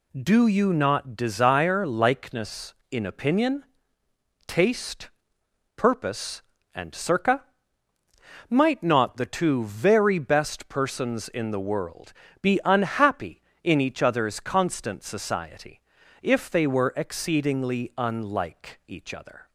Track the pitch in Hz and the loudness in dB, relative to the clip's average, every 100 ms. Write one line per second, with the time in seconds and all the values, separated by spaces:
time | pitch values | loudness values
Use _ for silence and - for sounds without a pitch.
0 | _ 135 123 226 233 196 202 165 143 143 | _ -8 2 4 4 2 2 2 2 2
1 | 135 110 120 104 123 139 170 190 180 113 | -2 -6 -6 4 4 4 2 -2 -2 2
2 | 113 135 - 123 107 - - _ _ 127 | 2 2 -6 -10 -10 -12 -16 _ _ -4
3 | 98 - 135 185 247 277 _ _ _ _ | -4 -2 0 0 0 -4 _ _ _ _
4 | _ _ _ _ - - 202 240 - - | _ _ _ _ -4 0 2 0 -10 -14
5 | - _ _ _ _ _ _ - 226 247 | -16 _ _ _ _ _ _ 2 2 2
6 | 95 104 - - _ _ _ - 85 - | -6 -8 -10 -12 _ _ _ -12 -10 -10
7 | - 175 - 269 _ _ _ _ _ _ | -2 0 2 -2 _ _ _ _ _ _
8 | _ _ - - - 240 311 285 170 143 | _ _ -20 -20 0 4 4 2 2 4
9 | 120 - 123 - 165 131 107 104 175 220 | 4 -2 -6 0 0 0 -2 0 4 4
10 | 208 185 135 151 151 - - 143 135 - | 4 0 2 0 0 -12 -8 -4 -4 -2
11 | 120 117 - - 110 104 98 104 85 - | -4 -4 -8 -6 -6 -4 -4 -4 -4 -12
12 | - - - _ 196 196 175 196 185 - | -20 -20 -20 _ 0 2 2 2 2 2
13 | 285 - 95 - _ _ 170 151 131 - | 0 0 -14 -14 _ _ 0 2 2 0
14 | 131 117 110 - - 190 180 - 117 92 | 0 0 -4 -6 -2 0 0 -4 -8 -10
15 | - 101 - 95 80 - - - _ _ | -10 -10 -6 -6 -8 -18 -20 -20 _ _
16 | _ _ 196 254 - 175 151 131 127 - | _ _ 0 0 0 0 2 2 0 -2
17 | - - - 156 143 135 127 123 123 - | -8 -8 -2 -2 0 -2 -2 -4 -6 -4
18 | 120 113 104 101 87 _ - - _ 92 | -4 -4 -6 -6 -6 _ -20 -20 _ -16
19 | - 82 - - - | -14 -16 -16 -20 -20